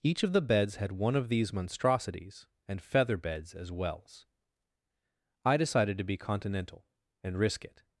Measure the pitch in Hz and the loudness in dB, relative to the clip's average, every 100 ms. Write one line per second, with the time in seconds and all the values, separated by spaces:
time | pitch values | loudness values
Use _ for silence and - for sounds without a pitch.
0 | 147 175 202 190 135 104 101 - 98 95 | 2 2 2 2 4 4 4 -2 -6 0
1 | 107 139 120 117 107 98 92 - 127 127 | 0 0 2 2 2 -2 -6 0 2 2
2 | - 90 92 - - _ - 98 - 135 | -2 -10 -14 -20 -20 _ -10 -10 0 2
3 | 123 98 82 78 78 82 87 87 90 78 | 2 0 -4 -6 -10 -12 -8 -2 -2 -4
4 | _ - _ _ _ _ _ _ _ _ | _ -20 _ _ _ _ _ _ _ _
5 | _ _ _ _ 127 147 - 123 104 98 | _ _ _ _ 2 4 4 2 2 0
6 | 95 98 - 101 104 98 92 85 _ _ | -2 -2 -2 -2 -2 -4 -6 -12 _ _
7 | _ _ 95 92 104 - - - _ _ | _ _ -6 0 0 0 -12 -18 _ _